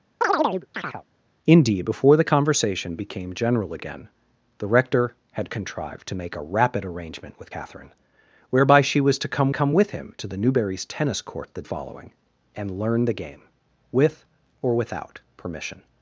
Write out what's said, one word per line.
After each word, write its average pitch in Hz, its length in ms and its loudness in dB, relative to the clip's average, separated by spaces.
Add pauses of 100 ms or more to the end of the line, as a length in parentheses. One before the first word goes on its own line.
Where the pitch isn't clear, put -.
(1400)
Indeed, 113 400 6
before 135 320 6
the 160 60 2
conversation 135 720 0
became 92 380 -10
general 110 400 -2
again 73 360 -12 (500)
the 104 80 -6
rector 120 480 2 (160)
had 101 180 -6
contrived - 580 -10
to - 60 -8
make 90 220 -8
a 78 80 -8
rapid 101 420 0
arrangement 85 540 -12
with 85 120 -18
Catherine 73 420 -14 (600)
whereby 139 300 6
she 143 180 0
was 139 200 2
to 143 100 -6
come 135 240 0
come 143 220 0
with 196 180 2
him 73 280 -12
to - 80 -10
the 95 100 -8
Newberry's 107 480 0
tennis 139 360 -4
court - 340 -12
the 80 80 -8
following - 520 -10 (420)
and 98 240 -8
learn 117 260 2
the 117 80 0
game, 76 280 -10 (500)
with 143 320 2 (380)
or 123 120 0
without 110 460 -6 (160)
permission. 82 460 -12 (200)